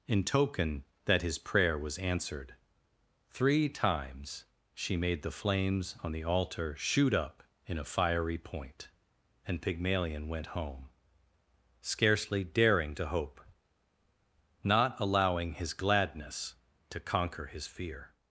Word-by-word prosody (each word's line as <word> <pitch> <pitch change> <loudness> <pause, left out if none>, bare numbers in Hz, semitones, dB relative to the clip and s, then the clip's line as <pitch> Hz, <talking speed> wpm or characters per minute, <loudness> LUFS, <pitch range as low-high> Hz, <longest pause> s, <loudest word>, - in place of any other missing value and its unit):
In 105 -7 +3
token 90 - +1 0.2
that - - +5
his 85 -2 -2
prayer 85 -3 +3
was 75 0 -5
answered, 90 -1 -3 0.7
three 145 +3 +3
times 70 - -2 0.3
she - - -2
made 85 -2 0
the - - -5
flames 95 -2 0
on 85 - -4
the 80 0 -5
altar 85 -3 -1
shoot 140 - +3
up - - -1 0.2
in - - -5
a 75 - -5
fiery 85 0 0
point, 75 -4 -12 0.6
and 85 - -3
Pygmalion 90 -4 -1
went 80 0 -6
home, 70 -6 -7 0.9
scarcely 105 -2 +3
daring 90 -5 +4
to - - -4
hope, - - -4 1.2
not 115 +6 +4
allowing 95 -5 +2
his 85 -2 -4
gladness 95 -10 0 0.3
to - - -7
conquer 90 -1 -2
his - - -8
fear. 85 -3 -10
90 Hz, 125 wpm, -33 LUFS, 80-100 Hz, 1.2 s, that